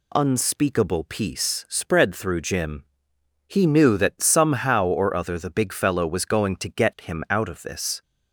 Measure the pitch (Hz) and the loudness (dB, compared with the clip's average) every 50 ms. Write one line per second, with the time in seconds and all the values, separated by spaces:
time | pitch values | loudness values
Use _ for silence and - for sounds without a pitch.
0 | _ _ - 147 147 139 131 123 - - - - 147 - _ - 107 80 92 82 | _ _ 0 2 2 2 2 0 -2 -4 -2 -2 -2 0 _ 0 0 2 0 -4
1 | 78 _ - - 113 85 - - - - - - - _ - - - _ 180 175 | -4 _ -6 -6 -4 -4 -4 -4 -6 -4 -4 -6 -10 _ -8 -8 -2 _ 4 4
2 | 143 101 87 - - 95 90 85 - - 101 90 82 76 76 71 _ _ _ _ | 4 2 0 -6 -4 -4 -4 -4 -4 -4 -4 -4 -4 -4 -8 -12 _ _ _ _
3 | _ _ _ _ _ _ _ _ _ _ - 196 190 160 147 156 156 127 104 90 | _ _ _ _ _ _ _ _ _ _ 0 2 2 4 6 6 6 6 6 4
4 | 101 - _ _ - - - 165 156 160 143 117 123 135 123 107 92 90 85 71 | 2 0 _ _ -2 2 2 4 4 2 0 -2 0 0 0 0 2 0 0 0
5 | 98 98 87 90 87 - 87 85 85 90 - - 113 95 - - - 98 90 90 | 0 0 -2 -4 -4 -4 -6 -6 -8 -4 -2 -2 -4 -2 -4 -2 0 0 0 0
6 | 87 80 80 92 - _ 113 107 104 98 92 - - 95 _ - 113 107 _ - | -2 -2 -2 -4 -2 _ 0 0 0 0 -2 -4 -8 -10 _ 0 0 0 _ -6
7 | - - 85 80 73 _ 98 107 110 - - - - - 80 - - - - - | -12 -8 -8 -8 -4 _ -2 -2 -2 -4 -8 -12 -12 -12 -10 -8 -6 -6 -8 -8
8 | _ _ _ _ _ _ | _ _ _ _ _ _